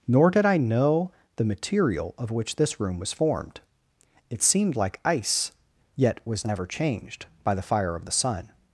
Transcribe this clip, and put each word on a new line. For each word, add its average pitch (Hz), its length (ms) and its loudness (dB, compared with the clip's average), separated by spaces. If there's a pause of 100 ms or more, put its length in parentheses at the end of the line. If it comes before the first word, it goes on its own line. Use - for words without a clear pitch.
Nor 143 240 6
did 208 140 4
I 196 120 4
know 143 540 2 (240)
the 113 100 0
material 104 720 -2
of 117 140 -6
which 113 240 -4
this - 240 -2
room 92 200 -4
was 87 140 -8
formed. - 480 -2 (680)
It 113 140 -4
seemed 190 320 2
like 98 300 -2
ice, - 460 0 (440)
yet 123 280 2
was 113 220 -6
never 98 200 -2
changed - 600 -6 (180)
by 101 120 0
the 92 60 -6
fire 95 340 -2
of 85 100 -10
the 92 60 -10
sun. 110 400 -4 (220)